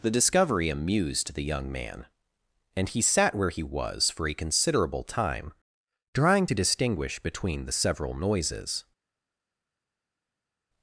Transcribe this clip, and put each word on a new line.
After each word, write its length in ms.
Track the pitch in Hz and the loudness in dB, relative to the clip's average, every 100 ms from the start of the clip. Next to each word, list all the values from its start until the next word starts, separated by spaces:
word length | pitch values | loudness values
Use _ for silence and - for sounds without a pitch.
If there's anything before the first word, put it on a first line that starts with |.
The 100 | 113 | 2
discovery 580 | 120 - 180 180 98 82 | 2 4 4 4 4 2
amused 640 | 71 80 104 78 64 - | 0 2 2 2 -2 -4
the 100 | 73 | -4
young 260 | 73 71 67 | -2 -2 -4
man, 360 | 65 57 50 - _ _ _ _ _ _ | -6 -8 -12 -16 _ _ _ _ _ _
and 140 | - 92 | -2 -2
he 140 | 120 | 0
sat 340 | - - 202 104 | 2 4 2 2
where 140 | 90 | 0
he 120 | 82 | 0
was 480 | 73 69 57 50 - | -4 -4 -6 -2 -2
for 180 | - 78 | 0 -4
a 60 | |
considerable 720 | 76 80 - - 143 80 69 | -2 -2 0 2 2 2 -2
time 480 | - - 95 58 73 - _ _ _ _ _ | -4 -2 -2 -2 -8 -18 _ _ _ _ _
trying 360 | 131 160 196 185 | 2 4 4 4
to 80 | |
distinguish 680 | - 92 - 123 90 67 - | 2 0 2 0 0 -4 -4
between 460 | - - 95 73 65 | -6 -4 -2 -2 -4
the 60 | |
several 440 | - 101 80 69 | -2 0 0 -4
noises. 720 | 65 95 104 76 53 50 - - _ _ _ _ _ _ _ _ _ _ _ _ _ _ _ _ _ _ _ | -2 0 0 -2 -6 -6 -8 -8 _ _ _ _ _ _ _ _ _ _ _ _ _ _ _ _ _ _ _